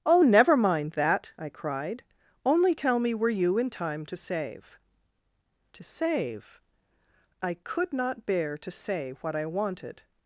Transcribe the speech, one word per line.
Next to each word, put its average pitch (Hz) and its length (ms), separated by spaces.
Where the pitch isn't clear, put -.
"Oh, 349 180
never 254 340
mind 165 380
that!" 156 460
I 156 100
cried: 147 540
"only 339 300
tell 247 240
me, 240 160
were 220 140
you 190 300
in 254 120
time 156 360
to 180 100
save 143 640
to - 100
save" 170 800
I 175 120
could - 380
not 254 320
bear 160 320
to - 140
say 160 400
what 160 140
I 156 100
wanted. 185 580